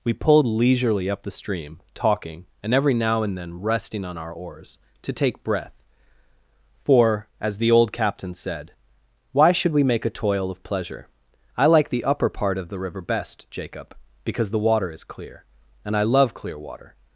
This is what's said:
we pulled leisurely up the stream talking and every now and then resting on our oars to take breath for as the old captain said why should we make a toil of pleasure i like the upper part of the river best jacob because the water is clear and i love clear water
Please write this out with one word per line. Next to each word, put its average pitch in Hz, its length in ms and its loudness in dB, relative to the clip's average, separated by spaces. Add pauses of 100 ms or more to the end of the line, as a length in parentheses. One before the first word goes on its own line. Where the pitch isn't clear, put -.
we 120 100 0
pulled 151 340 4
leisurely 113 640 2
up 101 140 -4
the 101 80 -8
stream 80 480 -8 (140)
talking 95 520 -2 (180)
and 110 100 -2
every 139 200 2
now 113 280 0
and 101 160 -2
then 87 240 -8
resting 107 420 -2
on 90 140 -8
our 82 140 -8
oars 85 480 -12 (240)
to 135 100 -6
take 131 300 -2
breath 98 300 -4 (1080)
for 113 440 4 (120)
as 104 200 -4
the 113 100 2
old 117 220 6
captain 98 420 -2
said 80 400 -10 (580)
why 151 200 6
should 170 220 0
we 147 100 4
make 120 200 2
a - 140 -4
toil 98 320 0
of 92 140 -10
pleasure 90 440 -6 (480)
i 139 120 4
like 156 220 6
the 123 140 -2
upper 131 260 0
part 98 280 -2
of 87 120 -6
the 95 100 -8
river 92 200 -6
best 95 520 -6
jacob - 440 -12 (300)
because 110 240 -2
the 107 160 -2
water 110 240 2
is 80 140 -12
clear - 420 -14 (400)
and 104 100 -2
i 104 60 2
love 123 320 2
clear 82 240 -10
water 71 380 -16 (200)